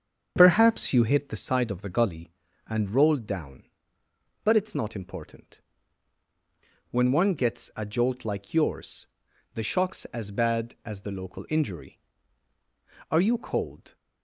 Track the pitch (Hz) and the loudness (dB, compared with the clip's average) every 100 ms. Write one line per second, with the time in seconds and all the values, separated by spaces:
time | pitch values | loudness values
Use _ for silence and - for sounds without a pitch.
0 | _ _ _ - 180 170 170 - - 123 | _ _ _ 6 8 8 4 4 0 2
1 | 110 143 - 110 - 127 120 92 98 92 | 4 0 -2 -8 -2 -2 0 -4 -4 0
2 | 113 82 85 _ _ _ - 110 101 113 | 0 -2 -14 _ _ _ -6 -2 0 4
3 | 156 147 107 95 69 64 _ _ _ _ | 4 2 -2 -6 -6 -16 _ _ _ _
4 | _ _ _ _ - 226 - 147 110 104 | _ _ _ _ 0 0 0 -4 -4 -6
5 | 90 87 76 - _ - _ _ _ _ | -8 -10 -10 -16 _ -20 _ _ _ _
6 | _ _ _ _ _ _ _ _ _ 123 | _ _ _ _ _ _ _ _ _ 0
7 | 123 139 202 160 120 - - - 107 120 | 2 2 2 2 -2 -2 -12 -8 -4 0
8 | 123 127 110 101 - 160 135 73 - - | 0 0 -4 -6 -2 0 0 -2 -6 -6
9 | - _ _ _ _ 117 107 - 185 - | -8 _ _ _ _ -6 -2 0 -2 -4
10 | - 120 98 101 117 117 117 - - 101 | -8 -6 -4 0 0 0 -4 -10 -10 -8
11 | 101 95 92 - - 156 123 82 67 _ | -6 -6 -6 -10 -2 -2 -2 -6 -12 _
12 | _ _ _ _ _ _ _ _ _ - | _ _ _ _ _ _ _ _ _ -20
13 | - 160 196 240 - 120 78 76 - _ | -2 0 2 0 -2 -4 -4 -10 -20 _
14 | _ _ | _ _